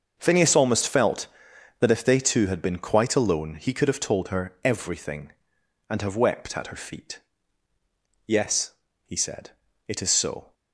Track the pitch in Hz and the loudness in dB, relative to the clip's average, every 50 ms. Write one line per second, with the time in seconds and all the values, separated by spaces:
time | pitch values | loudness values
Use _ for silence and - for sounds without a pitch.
0 | _ _ _ _ - - 175 180 170 - - 160 135 123 117 - - - - 139 | _ _ _ _ 2 2 4 6 4 6 6 4 4 4 2 0 0 0 2 2
1 | 113 92 - - - - _ - - - - - - _ _ _ - 113 113 - | 2 2 0 -2 -10 -14 _ -20 -20 -20 -20 -20 -20 _ _ _ 2 2 2 2
2 | - - 131 131 131 - - 120 104 92 95 85 - 92 90 85 - - - 107 | 4 2 2 4 2 0 2 2 2 2 0 -2 -2 -4 -4 -4 -4 2 2 2
3 | 117 117 - 143 123 98 85 78 78 78 76 78 - 135 127 - 151 135 131 - | 2 4 0 0 2 2 0 0 -2 -8 -12 -6 -6 -6 -2 0 0 0 0 -4
4 | - - 110 95 87 - 95 92 92 92 _ _ - 131 120 - - 87 85 - | -2 -2 -2 -2 -2 -4 -4 -4 -4 -6 _ _ -2 -2 -2 -2 -4 -8 -8 -8
5 | - - 73 76 73 73 _ _ _ _ _ _ _ _ _ _ _ _ 110 104 | -8 -10 -10 -10 -12 -16 _ _ _ _ _ _ _ _ _ _ _ _ -6 -4
6 | 104 101 95 110 120 104 - - - - - - - - - - - - - - | -4 -4 0 2 2 2 2 -2 -10 -10 -10 -10 -10 -10 -14 -14 -14 -14 -16 -16
7 | _ _ - - _ _ _ _ _ _ _ _ _ _ _ _ _ _ _ _ | _ _ -18 -18 _ _ _ _ _ _ _ _ _ _ _ _ _ _ _ _
8 | _ _ _ _ _ - 110 104 104 - - - - - _ _ _ _ _ _ | _ _ _ _ _ 0 2 2 2 2 -2 -4 -4 -6 _ _ _ _ _ _
9 | _ _ 87 - - - - - - - _ _ _ _ _ _ _ - 107 - | _ _ -6 -6 -6 -6 -6 -14 -16 -20 _ _ _ _ _ _ _ -8 -6 -4
10 | 98 90 - - - 76 - - - _ _ _ _ _ | -2 0 0 0 0 -2 -6 -8 -14 _ _ _ _ _